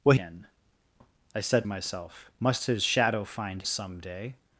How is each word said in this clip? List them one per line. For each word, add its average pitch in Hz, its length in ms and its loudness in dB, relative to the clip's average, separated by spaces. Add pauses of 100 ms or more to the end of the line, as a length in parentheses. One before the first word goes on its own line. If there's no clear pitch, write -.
"Will 143 140 10
in?" 87 300 -8 (880)
I 107 60 0
said 113 260 2
myself. 95 720 -10
"Must 123 280 2
his 110 160 0
shadow 113 400 2
find 95 400 -8
some 92 360 -6
day?" 95 340 -10 (260)